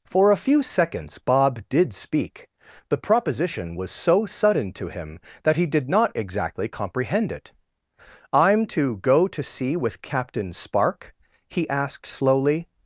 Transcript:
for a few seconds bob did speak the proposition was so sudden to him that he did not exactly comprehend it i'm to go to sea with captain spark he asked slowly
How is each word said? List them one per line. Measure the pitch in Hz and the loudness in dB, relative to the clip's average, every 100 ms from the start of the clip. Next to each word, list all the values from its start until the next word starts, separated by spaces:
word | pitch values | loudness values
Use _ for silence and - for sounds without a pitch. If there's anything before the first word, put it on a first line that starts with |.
for | _ 185 202 | _ 4 4
a | 196 | 4
few | - 294 | 2 2
seconds | 269 - 170 90 73 - | 2 0 0 -2 -8 -6
bob | - 131 139 117 - | 0 4 2 0 -2
did | 139 170 | 0 0
speak | 104 - 156 92 - - _ - - _ | -2 -4 -2 -2 -10 -20 _ -20 -20 _
the | 139 | -4
proposition | - 226 180 113 170 - 85 | 2 2 2 -2 -4 -4 -6
was | 85 92 | -6 -6
so | - - 185 | -2 2 2
sudden | 220 - 208 185 98 | 2 0 2 2 -4
to | - 85 | -6 -8
him | 90 78 78 - - | -8 -10 -12 -18 -4
that | 151 156 | 0 0
he | 170 | 2
did | 151 127 | 0 2
not | 190 233 | 0 2
exactly | 120 98 98 85 - 104 | -2 -4 -4 -4 -4 -6
comprehend | - 98 127 113 202 208 | -4 -4 -4 -2 -2 -2
it | 73 - _ _ _ _ _ - - _ | -6 -12 _ _ _ _ _ -20 -20 _
i'm | 139 175 214 220 | 4 4 4 2
to | - 139 104 | 0 0 0
go | 127 143 180 | 4 4 4
to | - | -2
sea | 135 - 127 170 | -6 -4 -2 0
with | 117 - | -2 -6
captain | - 131 123 - 95 | -4 -4 -4 -6 -6
spark | 87 - 104 120 - - _ _ _ _ | -8 -2 2 2 -2 -18 _ _ _ _
he | - 160 | -4 -2
asked | 143 139 - - | -2 -4 -6 -10
slowly | - 131 135 139 156 165 _ | 0 2 4 2 0 -4 _